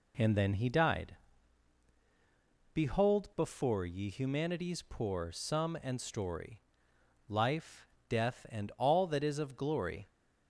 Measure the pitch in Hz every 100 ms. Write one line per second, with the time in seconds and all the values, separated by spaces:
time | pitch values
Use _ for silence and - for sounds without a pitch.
0 | _ - 110 104 98 101 123 156 160 85
1 | 85 - - _ _ _ _ _ _ _
2 | _ _ _ _ _ _ _ - 147 180
3 | 202 208 196 - 156 - 135 101 87 90
4 | 101 95 131 143 170 175 175 170 - -
5 | 110 92 85 - - 151 165 165 135 123
6 | - 117 92 82 - 117 _ _ _ _
7 | _ _ - 104 117 156 - - - _
8 | _ 113 117 - - 110 104 - 131 170
9 | 185 143 147 143 143 131 143 151 87 90
10 | 95 _ _ _